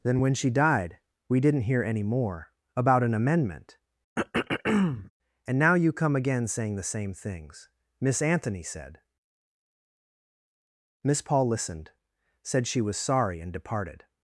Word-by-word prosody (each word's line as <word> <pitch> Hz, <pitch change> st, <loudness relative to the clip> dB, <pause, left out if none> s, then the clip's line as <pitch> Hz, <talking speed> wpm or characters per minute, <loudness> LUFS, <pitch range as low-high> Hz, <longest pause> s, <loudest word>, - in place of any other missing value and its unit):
Then 125 Hz, +1 st, +2 dB
when 135 Hz, +1 st, +3 dB
she 135 Hz, +1 st, +1 dB
died 140 Hz, -, +2 dB, 0.3 s
we 125 Hz, +1 st, +3 dB
didn't 145 Hz, -4 st, +3 dB
hear 125 Hz, -2 st, +2 dB
any 110 Hz, -1 st, -2 dB
more 105 Hz, -6 st, -3 dB, 0.2 s
about 125 Hz, 0 st, +5 dB
an 115 Hz, -1 st, +1 dB
amendment. 115 Hz, -, -1 dB, 1.7 s
And 125 Hz, -, -1 dB
now 155 Hz, +5 st, +7 dB
you 170 Hz, -2 st, +4 dB
come 155 Hz, -1 st, 0 dB
again 130 Hz, -3 st, 0 dB
saying 105 Hz, 0 st, -3 dB
the 95 Hz, -4 st, -4 dB
same 105 Hz, -3 st, -5 dB
things 85 Hz, -7 st, -12 dB, 0.3 s
Miss 135 Hz, 0 st, +1 dB
Anthony 150 Hz, -, 0 dB
said." -, -, -11 dB, 2.0 s
Miss 145 Hz, +2 st, +2 dB
Paul 135 Hz, -4 st, +2 dB
listened, 90 Hz, -9 st, -4 dB, 0.5 s
said 125 Hz, -3 st, 0 dB
she 125 Hz, 0 st, 0 dB
was 105 Hz, -2 st, -2 dB
sorry 125 Hz, -, 0 dB
and 85 Hz, +2 st, -11 dB
departed. 95 Hz, -1 st, -7 dB
125 Hz, 140 wpm, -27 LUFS, 100-135 Hz, 2.0 s, now